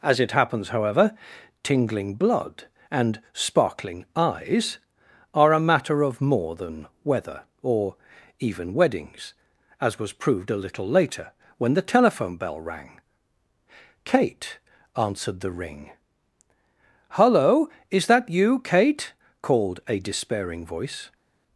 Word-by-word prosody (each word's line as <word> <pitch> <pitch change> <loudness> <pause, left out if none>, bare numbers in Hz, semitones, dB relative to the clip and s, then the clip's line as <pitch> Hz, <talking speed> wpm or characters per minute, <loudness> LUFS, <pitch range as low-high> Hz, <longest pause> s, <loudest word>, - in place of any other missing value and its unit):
As 135 -3 +3
it 125 - +2
happens, 110 -5 +1
however, 120 - +3 0.5
tingling 110 -7 -1
blood - - -1 0.2
and 115 -3 -1
sparkling 90 +1 -1
eyes 175 +6 0 0.6
are 150 +1 +7
a 155 - +5
matter 155 -2 +3
of 135 -4 -2
more 120 - 0
than 80 -3 -11 0.2
weather, - - -3 0.2
or 105 -6 -1 0.4
even 90 -6 -5
weddings, - - -1 0.5
as - - -1
was - - -6
proved 90 +2 -2
a - - -1
little 95 -2 -8
later - - +1 0.3
when 120 +2 +1
the 190 - +3
telephone 210 - +3
bell - - -7
rang. 80 0 -13 1.0
Kate - - 0 0.4
answered 100 -3 -3
the 95 - -5
ring. 80 -5 -12 1.2
"Hullo, 250 +8 +6 0.2
is 190 -3 +2
that 240 -2 +5
you, 205 +9 +3
Kate?" 260 +10 +2 0.3
called 95 -6 0
a 100 - -1
despairing 95 -3 -5
voice. - - -9
115 Hz, 120 wpm, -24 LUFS, -, 1.2 s, are